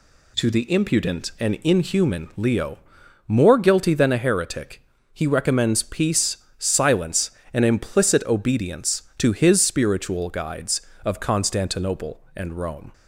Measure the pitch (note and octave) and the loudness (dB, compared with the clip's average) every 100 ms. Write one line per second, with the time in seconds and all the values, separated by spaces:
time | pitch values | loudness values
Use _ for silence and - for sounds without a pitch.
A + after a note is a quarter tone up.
0 | _ _ _ - A#2 A2+ A#2+ F#3 G3+ A#2 | _ _ _ -2 0 0 0 0 2 0
1 | F2+ E2+ - - A2+ G#2 D#3 F#3 E3 F#3+ | 0 -4 -8 -6 -4 -2 2 2 2 0
2 | E3 F2 D#2+ - A#2 G#2+ D2+ - _ - | 0 -2 -8 -4 0 0 -4 -10 _ -20
3 | - _ - A2 E3+ B3+ F#3 F#3+ F#3 D3+ | -20 _ 0 6 6 6 6 4 2 2
4 | C#3 B2 C3 G2 E2+ D#2 D2 - _ _ | 2 2 0 -2 -4 -10 -12 -18 _ _
5 | _ - D3+ C3+ - B2+ A#2 A2 - - | _ -4 0 2 2 2 2 0 -4 -4
6 | D#3+ E3 - - _ _ - - C#3 G#2+ | 0 0 -2 -6 _ _ -6 0 2 2
7 | E2 E2+ - _ - A#2+ A#2 A2+ - G3 | 0 -4 -4 _ -6 0 2 2 0 0
8 | G3 D#3 - A2 B2 C3 F2+ D#2 - - | 2 0 0 -2 0 -2 -4 -6 -6 -6
9 | - - B2 G2+ E3 F#3+ - D3 A2 F#2+ | -10 -2 0 4 4 4 2 0 0 0
10 | - F2+ F2 F2 D#2+ E2 E2 - - - | -2 -6 -4 -6 -8 -10 -6 -8 -8 -8
11 | G#2+ G2 - G#2 G2 G#2 F#2 - F#2 F#2 | -6 -4 -2 -2 0 -2 -4 -4 -4 -4
12 | D#2 - - - F2+ E2 F2 D2+ - - | -8 -12 -18 -12 -10 -8 -8 -10 -16 -20